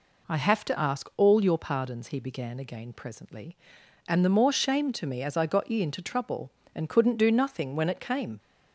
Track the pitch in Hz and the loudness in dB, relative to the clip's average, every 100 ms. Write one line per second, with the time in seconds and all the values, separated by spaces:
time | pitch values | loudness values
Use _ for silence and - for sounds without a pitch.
0 | _ _ - 156 147 214 - - 147 139 | _ _ -4 0 2 0 0 0 0 -2
1 | - - 202 214 196 165 - 139 127 120 | -6 4 6 6 4 2 0 -4 -2 -8
2 | 113 139 120 127 120 123 127 113 120 - | -6 -6 -6 -8 -8 -8 -10 -10 -12 -12
3 | 123 - - 110 110 - - - - _ | -12 -12 -14 -14 -14 -16 -20 -20 -20 _
4 | - 175 180 202 254 269 - 277 294 - | 0 2 4 4 4 2 0 0 -2 -4
5 | 147 123 139 165 160 196 - 226 160 143 | -6 -4 -2 -2 0 0 0 -2 -2 -4
6 | - 247 240 127 131 _ _ - 160 - | -6 -6 -4 -6 -8 _ _ -8 2 4
7 | 233 226 226 226 269 - 135 147 160 190 | 4 4 4 4 0 -2 -4 0 -2 -2
8 | - 262 170 107 _ _ _ | -4 -4 -4 -10 _ _ _